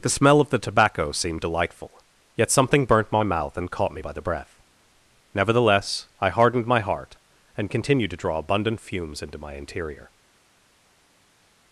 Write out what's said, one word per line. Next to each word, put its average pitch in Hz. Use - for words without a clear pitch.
The 131
smell 143
of 135
the 127
tobacco 104
seemed 82
delightful, 85
yet 113
something 139
burnt 110
my 110
mouth 85
and 90
caught 90
me 78
by 76
the 76
breath. -
Nevertheless, 101
I 98
hardened 117
my 123
heart, 87
and 104
continued 107
to 87
draw 80
abundant 104
fumes 82
into 76
my 73
interior. 71